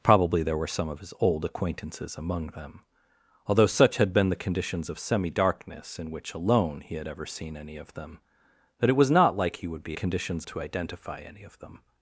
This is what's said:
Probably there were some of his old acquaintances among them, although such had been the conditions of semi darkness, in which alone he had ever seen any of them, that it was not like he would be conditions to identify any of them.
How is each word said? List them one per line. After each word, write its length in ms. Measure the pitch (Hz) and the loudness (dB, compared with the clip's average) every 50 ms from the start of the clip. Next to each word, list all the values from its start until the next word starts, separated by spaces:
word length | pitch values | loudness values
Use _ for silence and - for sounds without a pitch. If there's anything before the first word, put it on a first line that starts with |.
| _ | _
Probably 400 | - 107 98 90 82 87 85 80 | 8 8 8 6 4 2 2 2
there 140 | 80 80 | 0 0
were 100 | 78 80 | -2 -2
some 220 | 78 - - 85 80 | -4 -4 -4 -4 -4
of 100 | 73 73 | -6 -10
his 140 | - - - - | -12 -18 -4 0
old 260 | - 95 82 78 78 | 2 2 2 2 -2
acquaintances 720 | 82 _ - 95 85 78 - - 80 - - 76 - - | -6 _ -4 -4 -4 -4 -6 -10 -12 -10 -10 -12 -10 -10
among 300 | - 78 87 90 85 80 | -8 -6 -6 -4 -4 -6
them, 340 | 78 - 80 76 69 - - _ _ _ _ _ _ _ _ _ _ _ _ _ | -8 -10 -12 -14 -14 -16 -20 _ _ _ _ _ _ _ _ _ _ _ _ _
although 200 | - 101 107 107 | 2 6 6 6
such 300 | 98 - - 139 - - | 4 6 4 4 4 6
had 160 | - 110 95 90 | 2 0 4 4
been 160 | 101 98 95 | 4 4 4
the 60 | 90 | 0
conditions 540 | - - 101 87 90 87 - - 87 78 - | -2 -2 -2 -2 -2 -4 -4 -6 -6 -6 -6
of 100 | 80 - | -8 -10
semi 300 | - - 120 104 92 82 | -4 -2 -2 -2 -2 -2
darkness, 720 | - - 95 95 87 - - - 80 76 - - - - | 0 2 2 2 2 -2 -10 -16 -16 -16 -16 -16 -12 -12
in 120 | 82 80 | -10 -10
which 220 | 80 76 - - - | -10 -10 -12 -10 -10
alone 480 | 82 85 101 120 117 92 78 73 71 | -4 2 4 4 4 4 2 -4 -10
he 140 | - - 85 | -10 -8 -8
had 120 | 78 76 | -8 -8
ever 180 | 78 76 80 76 | -8 -8 -10 -10
seen 300 | - - - 82 78 78 | -10 -10 -12 -10 -10 -10
any 220 | 76 76 76 78 | -12 -12 -12 -12
of 160 | 76 71 - _ | -14 -14 -14 _
them, 260 | 80 78 73 78 - _ _ _ _ _ _ _ _ _ _ _ _ | -14 -14 -14 -16 -20 _ _ _ _ _ _ _ _ _ _ _ _
that 100 | 120 117 | 2 2
it 60 | 131 | 6
was 160 | 135 143 131 | 4 4 6
not 260 | 151 180 180 123 87 | 6 6 6 6 4
like 200 | 101 92 87 - | 2 -2 -2 -2
he 100 | - - | -4 -8
would 160 | 82 82 78 - | -8 -8 -8 -8
be 140 | - | -8
conditions 540 | 76 - - 90 90 90 - - 87 82 - | -6 -4 -2 -2 -2 -2 -4 -4 -6 -6 -6
to 160 | - - - | -8 -8 -8
identify 600 | - 78 - 92 85 80 92 - - - 73 - | -8 -6 -6 -6 -6 -6 -8 -10 -10 -12 -12 -12
any 240 | - - 85 101 98 | -12 -18 -18 -18 -20
of 140 | 92 - _ | -20 -20 _
them. 200 | - - 85 - _ _ _ _ | -20 -20 -20 -20 _ _ _ _